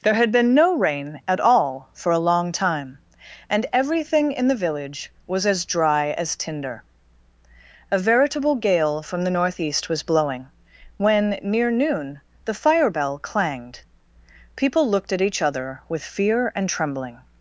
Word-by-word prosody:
There 215 Hz, +1 st, +4 dB
had 235 Hz, 0 st, +3 dB
been 245 Hz, +1 st, +4 dB
no 340 Hz, +5 st, +6 dB
rain 145 Hz, -, -2 dB
at 185 Hz, 0 st, +1 dB
all 140 Hz, -, +3 dB
for 175 Hz, -, -2 dB
a 165 Hz, 0 st, +1 dB
long 175 Hz, 0 st, +2 dB
time, 155 Hz, -7 st, -2 dB, 0.5 s
and 210 Hz, +4 st, 0 dB
everything 300 Hz, +2 st, +1 dB
in 255 Hz, -2 st, -1 dB
the 270 Hz, -1 st, +2 dB
village 145 Hz, -7 st, -5 dB
was 190 Hz, +2 st, -1 dB
as 195 Hz, -4 st, +2 dB
dry 155 Hz, -4 st, +1 dB
as 170 Hz, -2 st, -3 dB
tinder. 145 Hz, -5 st, -7 dB, 1.1 s
A 195 Hz, -, +3 dB
veritable 285 Hz, +8 st, +3 dB
gale 165 Hz, -, +1 dB
from 180 Hz, +3 st, -4 dB
the 180 Hz, -1 st, 0 dB
northeast 175 Hz, -4 st, -1 dB
was 160 Hz, -2 st, -2 dB
blowing, 145 Hz, -6 st, -1 dB, 0.5 s
when, 210 Hz, 0 st, +2 dB
near 225 Hz, +4 st, +1 dB
noon, 195 Hz, -, -2 dB, 0.2 s
the 220 Hz, -, -2 dB
fire 305 Hz, +3 st, +3 dB
bell 140 Hz, -4 st, -3 dB
clanged. 145 Hz, -, -4 dB, 0.7 s
People 275 Hz, +2 st, +2 dB
looked 195 Hz, -2 st, -1 dB
at 190 Hz, 0 st, 0 dB
each 195 Hz, -1 st, 0 dB
other 130 Hz, -3 st, -3 dB
with 160 Hz, -3 st, -5 dB
fear 225 Hz, +4 st, 0 dB
and 195 Hz, -2 st, -2 dB
trembling. 135 Hz, -8 st, -4 dB
185 Hz, 155 wpm, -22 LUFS, 150-230 Hz, 1.1 s, no